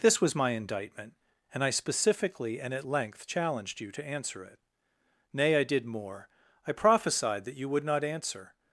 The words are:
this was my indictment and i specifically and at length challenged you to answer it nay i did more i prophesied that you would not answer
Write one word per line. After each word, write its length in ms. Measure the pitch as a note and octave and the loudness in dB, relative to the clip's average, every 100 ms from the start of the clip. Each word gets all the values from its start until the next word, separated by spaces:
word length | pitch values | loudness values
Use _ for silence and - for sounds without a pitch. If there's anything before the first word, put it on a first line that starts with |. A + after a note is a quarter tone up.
this 180 | A3+ - | 6 6
was 160 | E3 | 2
my 160 | D3+ B2+ | 4 2
indictment 600 | A2+ G2+ G#2 G2+ - G#2+ _ _ _ _ | 0 -2 -4 -6 -12 -14 _ _ _ _
and 100 | C3 | 0
i 60 | C3+ | 0
specifically 880 | - - - G#3+ G3+ F#3 - A#2 A#2 | 0 -2 2 2 2 -2 -2 -6 -4
and 140 | B2+ | -6
at 120 | C3 | -6
length 420 | C3+ C#3+ A2 - - | -2 -2 -2 -10 -6
challenged 540 | F3 E3+ B2+ G2 - | -2 -2 -2 -6 -10
you 100 | G#2+ | -10
to 140 | G2 | -10
answer 400 | D3 C#3+ B2+ G2 | -8 -6 -8 -10
it 140 | F#2+ G#2+ _ _ _ _ _ _ _ | -16 -20 _ _ _ _ _ _ _
nay 240 | C#3 D3 D3+ | 2 4 4
i 80 | |
did 200 | C3 C#3 | 4 0
more 440 | A#2 A2+ G2+ G2 - _ _ _ - | 0 -10 -10 -12 -16 _ _ _ -8
i 60 | |
prophesied 720 | - G#3+ A3 E3+ - A#2+ G2+ | 2 4 6 2 0 0 -2
that 120 | G2+ C3+ | -4 -8
you 120 | C3+ | -2
would 160 | C#3+ | -2
not 200 | D3 D3 | 0 -2
answer 500 | D3+ D#3+ - - F#3+ _ _ | -2 -4 -8 -10 -16 _ _